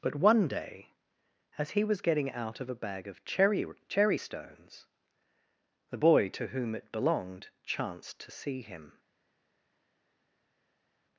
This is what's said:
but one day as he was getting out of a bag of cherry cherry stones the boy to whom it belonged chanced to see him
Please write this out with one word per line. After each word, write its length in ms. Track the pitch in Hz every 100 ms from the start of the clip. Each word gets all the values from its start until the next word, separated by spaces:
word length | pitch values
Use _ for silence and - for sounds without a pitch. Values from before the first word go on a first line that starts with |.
but 140 | 139
one 320 | 143 190 233 160
day 400 | 98 85 92 - _ _ _ _ _ _ -
as 140 | 143
he 120 | 208
was 180 | 208 202
getting 320 | 175 151 139
out 300 | 123 113 -
of 80 | 123
a 60 |
bag 340 | 120 104 98 95
of 160 | 90
cherry 400 | - - 196 196 85 - _
cherry 300 | - 214 170
stones 720 | - 82 73 - 87 - - _ _ _ _ _ _ _ _ _ _
the 80 | 113
boy 340 | 156 143 98
to 180 | - 110
whom 260 | 127 117
it 180 | 110 _
belonged 560 | 110 139 147 92 92 - _
chanced 560 | - - 117 87 - -
to 100 | -
see 300 | - 143 131
him 320 | 101 87 78 - _ _ _ _ _ _ _ _ _ _ _ _ _ _ _ _ _ _ _ _ _